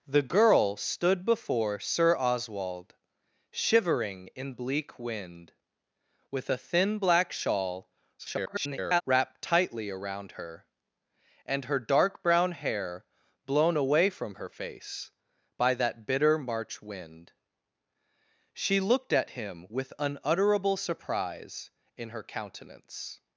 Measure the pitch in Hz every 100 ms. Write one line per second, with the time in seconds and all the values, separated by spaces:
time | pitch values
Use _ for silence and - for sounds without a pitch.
0 | - 143 139 180 226 151 104 104 - -
1 | 175 190 190 226 - 123 110 104 - -
2 | 170 170 123 123 113 101 92 90 90 -
3 | _ _ _ _ _ - - 226 180 135
4 | 107 95 92 - 135 120 123 143 147 -
5 | 120 110 90 85 85 _ _ _ _ _
6 | _ _ _ 135 - 127 - 175 196 214
7 | 185 170 180 - 131 104 92 92 _ _
8 | _ _ - - 95 101 143 135 - -
9 | - 127 131 _ - 175 175 117 104 95
10 | 98 98 98 - 85 82 _ _ _ _
11 | _ _ _ _ - 139 120 139 117 139
12 | 190 - 175 170 180 165 143 107 92 90
13 | _ _ _ _ - 143 160 160 135 151
14 | 190 - 113 98 95 - 92 62 - -
15 | - _ _ _ _ _ 123 123 120 -
16 | 107 135 151 156 123 113 110 - 104 98
17 | 82 82 85 _ _ _ _ _ _ _
18 | _ _ _ _ _ - - 196 190 254
19 | _ 139 - - 104 87 87 117 135 -
20 | 147 143 143 170 202 208 196 196 - 165
21 | - 110 92 85 85 - - _ _ -
22 | 117 113 - 120 104 - 78 67 _ -
23 | - - _